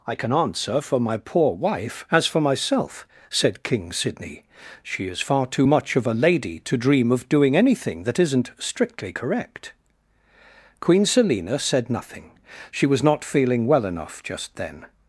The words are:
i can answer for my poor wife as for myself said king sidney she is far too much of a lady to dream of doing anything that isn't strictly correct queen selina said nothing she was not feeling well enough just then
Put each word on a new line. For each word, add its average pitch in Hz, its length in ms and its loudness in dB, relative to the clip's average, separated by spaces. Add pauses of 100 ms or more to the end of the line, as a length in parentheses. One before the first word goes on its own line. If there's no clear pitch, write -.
i 117 80 -4
can 117 180 -2
answer 135 480 0
for - 180 -2
my 113 180 0
poor 135 380 0
wife 117 560 -6
as 160 160 4
for 160 140 0
myself - 640 -2 (220)
said - 340 0
king 92 280 -4
sidney - 520 -8 (400)
she - 240 -8
is 90 140 -8
far 135 260 0
too 135 220 2
much 143 300 2
of 120 100 2
a 117 80 0
lady 120 460 0
to - 180 -4
dream 123 340 4
of 127 160 -2
doing 143 280 4
anything 170 480 2
that 120 160 0
isn't 135 380 2
strictly - 540 -6
correct - 640 -8 (1080)
queen 190 240 4
selina 131 540 2
said 123 300 0
nothing 95 420 -6 (400)
she - 160 0
was 135 160 2
not 147 220 4
feeling 123 420 2
well 135 180 4
enough 85 380 -8
just - 320 -10
then 78 300 -10 (240)